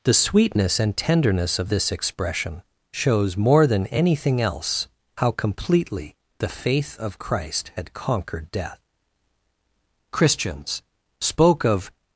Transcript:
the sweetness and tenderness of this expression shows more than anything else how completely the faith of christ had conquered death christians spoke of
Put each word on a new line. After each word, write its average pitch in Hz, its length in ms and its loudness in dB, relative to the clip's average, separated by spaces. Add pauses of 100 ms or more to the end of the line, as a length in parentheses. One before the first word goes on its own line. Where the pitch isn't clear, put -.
the 120 120 4
sweetness 196 640 2
and 107 180 0
tenderness 107 640 0
of 98 100 -4
this 104 240 0
expression 85 720 -6 (260)
shows 101 460 0
more 135 320 6
than 98 200 2
anything 147 540 0
else - 460 -4 (300)
how 123 140 2
completely 107 840 -2 (220)
the - 120 -4
faith - 500 -2
of 107 180 -8
christ - 600 -6
had - 180 -10
conquered 95 580 -4
death 90 260 -6 (1300)
christians - 720 -2 (360)
spoke 160 460 2
of 101 260 0 (240)